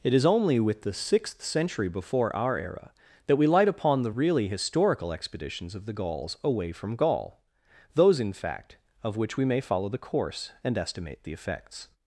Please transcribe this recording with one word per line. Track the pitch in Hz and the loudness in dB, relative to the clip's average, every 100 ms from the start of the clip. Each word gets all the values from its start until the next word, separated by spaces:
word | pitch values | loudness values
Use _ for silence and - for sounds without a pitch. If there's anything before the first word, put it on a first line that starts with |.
It | - | 4
is | 131 | 4
only | 151 220 202 120 | 6 4 4 4
with | 107 104 | 2 0
the | 196 | -6
sixth | - - 214 - - | -6 0 0 0 -12
century | - 156 175 - 95 | -4 -2 -2 -2 -4
before | 92 - 131 113 | -4 -2 0 0
our | - 123 98 | 0 -2 -2
era | 87 - - _ _ _ - | -6 -10 -14 _ _ _ 0
that | |
we | 143 | 4
light | 151 175 208 | 6 6 4
upon | - 156 135 | 2 2 2
the | 120 | 0
really | 110 160 156 101 | 0 0 2 0
historical | 101 - 160 196 139 85 | -4 -2 2 2 0 -4
expeditions | 80 - 82 71 - 87 | -6 -8 -10 -10 -8 -10
of | 98 104 | -10 -8
the | |
Gauls | 104 90 76 82 - | -6 -4 -4 -8 -4
away | 151 113 85 | -2 -2 -4
from | 82 101 | -6 -8
Gaul, | 117 156 87 50 _ _ _ _ - _ | 0 0 0 -6 _ _ _ _ -20 _
those, | 143 190 156 | 6 6 6
in | 104 | 0
fact, | 95 82 62 - - _ _ | -4 -6 -8 -12 -20 _ _
of | 113 104 | -6 -2
which | 110 - | -2 0
we | |
may | 131 127 | 2 0
follow | - 92 101 | 0 -2 -2
the | - | -6
course | - 147 90 - - - | -4 -2 -2 -6 -14 -6
and | 131 104 | -2 -2
estimate | 82 - 78 - | -4 -6 -10 -10
the | - | -12
effects. | 76 - - - - - _ | -8 -6 -8 -10 -18 -20 _